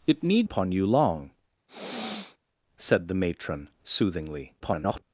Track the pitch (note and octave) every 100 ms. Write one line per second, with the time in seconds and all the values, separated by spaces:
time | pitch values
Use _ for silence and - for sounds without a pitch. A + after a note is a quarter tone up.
0 | - - F3 A3 A3 - F#2 F#2 G2 C3
1 | C3 D#2+ C#2+ _ _ _ _ - - A#3+
2 | A3 G#3+ - _ _ _ _ _ - F#2+
3 | E2+ F#2 F2+ E2 - D2 C#2+ _ - -
4 | G#2 E2+ D#2 D2 - _ - E3 F#3+ -
5 | _